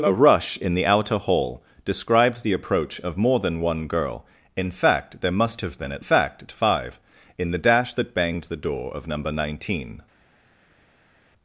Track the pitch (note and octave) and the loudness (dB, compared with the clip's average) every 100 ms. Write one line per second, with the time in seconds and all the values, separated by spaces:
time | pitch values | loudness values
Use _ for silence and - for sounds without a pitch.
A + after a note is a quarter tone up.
0 | G2+ F#2+ C#3+ F#2 - - F#2+ F2 E2+ G#2 | 2 6 6 6 2 -4 0 2 4 2
1 | G#2 G#2 - F2 B1+ B1 _ _ - F#2+ | 2 -2 2 0 0 -6 _ _ -6 -4
2 | - A2+ A#2+ B2+ A2 F2+ - F#2+ D2 - | 2 4 4 2 -2 -2 0 -2 0 -6
3 | F2+ E2 A#2 B2+ F2+ E2 E2+ D#2+ D#2 E2+ | -6 0 2 2 0 -2 -2 -2 -2 -2
4 | C#2 A1+ - _ _ - F#2 - D#3+ D2+ | -2 -6 -14 _ _ -6 -6 0 2 2
5 | - - F#2 F#2+ A2+ - F2+ - C#2 C#2+ | -4 -4 -2 0 0 -2 -10 -8 -10 -10
6 | - D#3 C#2+ - - - A2 E2 B1 - | 0 0 0 -6 -20 -2 0 0 -4 -14
7 | _ _ _ - F2 F2 A#2 A#2 B2 - | _ _ _ -6 -4 0 4 4 2 -4
8 | A#2 F#2 E2+ E2+ - D#2+ E2 C2+ B1+ D2 | -4 -2 0 -2 -6 -6 -4 -4 -6 -8
9 | D2 D2+ D2+ D2+ D2+ D2+ - F2+ A#1 G#1+ | -6 -6 -4 -4 -4 -6 -6 -6 -6 -16
10 | - _ _ _ _ _ _ _ _ _ | -20 _ _ _ _ _ _ _ _ _
11 | _ _ _ _ | _ _ _ _